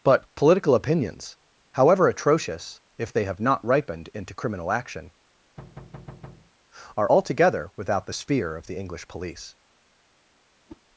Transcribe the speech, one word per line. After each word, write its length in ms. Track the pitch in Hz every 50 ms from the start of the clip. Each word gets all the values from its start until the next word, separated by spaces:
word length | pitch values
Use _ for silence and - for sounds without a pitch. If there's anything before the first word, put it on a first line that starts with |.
| _
But 300 | 143 131 - - _ _
political 380 | - 143 151 180 196 - 156 127
opinions, 640 | 110 - 131 160 175 120 85 - - - - - _ _ _ _ _ _ _ _
however 340 | - 131 156 190 190 175
atrocious, 760 | 131 107 - - 151 151 165 - - 82 82 - - - _ _ _ _
if 160 | - 117 - -
they 100 | 113 104
have 140 | 95 90 92
not 240 | 110 127 135 - -
ripened 460 | 113 127 151 - - 82 82 85 - -
into 200 | 107 92 - 104
criminal 380 | - - 120 104 90 82 87
action, 400 | 104 120 127 - - - 78 78 _ _ _ _ _ _ _ _ _ - - - _ - - - - - - - - - - - - - _ _ _ _ _ _ _ - - - -
are 140 | 110 107 -
altogether 640 | 143 190 190 - 139 117 160 180 120 87 76 - _
without 300 | - 101 110 104 95 -
the 60 | -
sphere 440 | 87 - - - 143 127 92 82 80
of 120 | 82 80
the 100 | - 92
English 300 | 90 98 90 85 76 -
police. 480 | - - 85 90 87 80 - - - _ _ _ _ _ _ _ _ _ _ _ _ _ _ _ _ _ _ _ _ _ _ _ _ 339 _ _ _ _